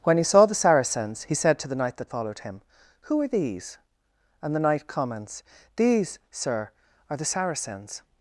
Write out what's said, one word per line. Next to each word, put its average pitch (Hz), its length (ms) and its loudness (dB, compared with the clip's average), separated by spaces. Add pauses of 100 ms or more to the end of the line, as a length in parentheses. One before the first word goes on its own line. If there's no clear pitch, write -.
When 165 140 4
he 165 60 2
saw 202 240 8
the 208 80 -6
Saracens, 123 720 2
he 156 80 -2
said 151 240 2
to 139 100 -12
the 135 60 -6
knight 127 220 -4
that - 160 -12
followed 110 300 -8
him, 98 200 -14 (480)
"Who 302 140 0
are 285 40 -2
these?" 131 520 -4 (640)
And 151 120 -4
the 156 40 0
knight 151 280 0
comments, 117 560 -8 (320)
"These, 226 440 2 (120)
sir, 110 380 -4 (400)
are 147 80 -6
the 151 80 -6
Saracens." 139 760 -6 (180)